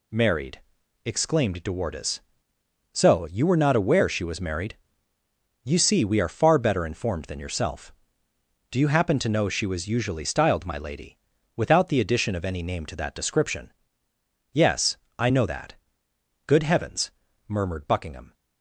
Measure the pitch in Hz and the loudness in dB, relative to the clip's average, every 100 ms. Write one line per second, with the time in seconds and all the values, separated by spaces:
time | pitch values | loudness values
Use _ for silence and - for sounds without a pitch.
0 | _ 110 113 80 67 - _ _ _ _ | _ 0 2 0 -4 -14 _ _ _ _
1 | 120 - - 160 117 87 101 90 82 73 | -8 -6 -2 0 0 -2 -6 -4 -6 -6
2 | - - _ _ _ _ _ _ _ - | -8 -8 _ _ _ _ _ _ _ 4
3 | 180 87 82 95 165 170 147 123 95 180 | 6 6 0 -2 2 4 4 2 4 2
4 | 95 - 85 85 87 76 101 - _ _ | 2 0 -6 -4 -4 -4 -6 -10 _ _
5 | _ _ _ _ _ _ 120 170 - 208 | _ _ _ _ _ _ -2 2 2 2
6 | 104 107 87 - 160 160 113 92 82 78 | 2 2 0 4 4 6 4 0 -4 -4
7 | 117 87 73 73 71 - 104 - - - | -4 -4 -6 -10 -8 -4 -4 -4 -16 -20
8 | _ _ _ _ _ _ _ 120 147 156 | _ _ _ _ _ _ _ 0 2 2
9 | 170 139 117 107 104 - 101 92 95 120 | 2 0 2 0 0 -2 -4 -4 -2 -4
10 | 104 80 76 - 156 87 87 73 73 73 | -2 -6 -2 2 2 2 -4 -8 -8 -12
11 | - _ _ _ _ - 107 165 180 139 | -16 _ _ _ _ -6 4 4 4 0
12 | 98 120 - 90 92 92 85 90 78 76 | 2 0 0 -4 -4 -4 -4 -6 -8 -8
13 | 73 - - 156 - 73 60 _ _ _ | -8 -6 -4 -2 -2 -6 -12 _ _ _
14 | _ _ _ _ _ 135 143 69 - - | _ _ _ _ _ 2 2 2 -4 -4
15 | _ - 120 131 101 69 - - _ _ | _ -4 0 2 0 -4 -12 -20 _ _
16 | _ _ _ _ - 151 147 170 - - | _ _ _ _ 2 2 4 0 0 -6
17 | - _ _ _ - 104 95 82 - 110 | -8 _ _ _ -6 -4 -2 -6 -2 -2
18 | 85 64 62 _ _ _ | -2 -14 -18 _ _ _